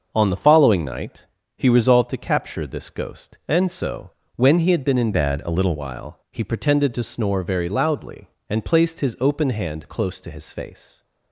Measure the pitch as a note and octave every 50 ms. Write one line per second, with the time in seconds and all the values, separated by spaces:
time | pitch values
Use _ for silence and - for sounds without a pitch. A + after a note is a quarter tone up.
0 | _ _ _ A2 G#2+ G2+ F2+ - - D3 D#3 D#3+ D3 A#2+ G#2 F2 D#2 C2 A#1+ C2+
1 | F2 - _ - _ _ _ _ _ _ _ _ - B2+ A#2 B2 A2 B2+ B2 B2
2 | A#2+ - - - - - D#3 D3 - - - F#2+ D#2 C2+ D2 C#2+ - - _ -
3 | D2 G1+ - - - _ - _ _ - C#3 F3 F#3+ F3+ - - G2 C#2 B1 G#1+
4 | G#1 - _ _ _ _ _ - B2 C3+ D#3+ F3 E3 F3+ F3+ D#3+ C3 C#3+ C3 B2+
5 | A#2+ A2 F#2+ F2 D2 C#2+ C#2+ D2 - F2 E2 F2 F#2+ F#2 D#2 D2+ C#2+ C2+ B1 A1+
6 | A1 D2 - _ _ _ _ - A2 - A#2+ A2 - D3+ D3 D3 C#3+ C3+ B2 B2
7 | A#2 - - - A2 G2+ G2 F#2+ F2+ F2+ F#2+ F2+ F2 E2+ G2 B2+ C#3+ D#3+ D#3 G#2
8 | D#2 A1+ G1+ - - _ _ _ _ _ G#2 A2 - - E3 E3 E3 D#3+ - -
9 | D3 B2+ G2+ - B2+ C#3+ C#3+ - D#3 C3+ A2+ G#2+ G2 D#2 D#2 D#2+ - _ - -
10 | G#2 F#2 - - - - D2+ D2+ - - - - B1+ G1+ - - - - - _
11 | _ _ _ _ _ _